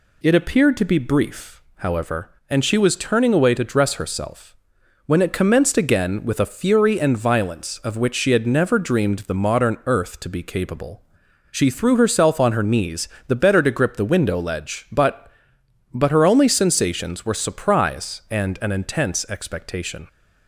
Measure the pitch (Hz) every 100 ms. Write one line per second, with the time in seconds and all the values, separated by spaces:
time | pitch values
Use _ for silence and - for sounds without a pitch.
0 | _ _ 156 170 170 247 285 262 196 170
1 | 120 143 - - - - _ _ 95 85
2 | 82 80 - _ _ 139 - 214 196 -
3 | - 220 247 196 127 120 120 139 139 -
4 | 80 - - - - _ _ _ _ _
5 | - 160 180 - 190 240 285 - 156 104
6 | 90 101 113 107 101 - 185 214 214 202
7 | 147 113 117 120 95 82 - - 117 107
8 | 123 - 135 120 113 135 180 233 165 120
9 | 104 101 - 95 104 120 120 107 - 120
10 | 87 - 90 90 80 92 92 76 - 104
11 | _ _ _ _ _ - 135 - 233 240
12 | 233 - 160 151 123 110 104 117 87 82
13 | - - - 123 185 196 139 - 123 -
14 | 104 180 123 90 85 78 73 - - -
15 | 139 - - _ _ _ _ _ _ 127
16 | 139 156 160 254 269 - 185 - 92 87
17 | 82 87 110 104 - - - 196 87 67
18 | - - _ 110 95 92 107 95 95 -
19 | 117 - - 98 - 82 - 92 85 -
20 | 80 _ _ _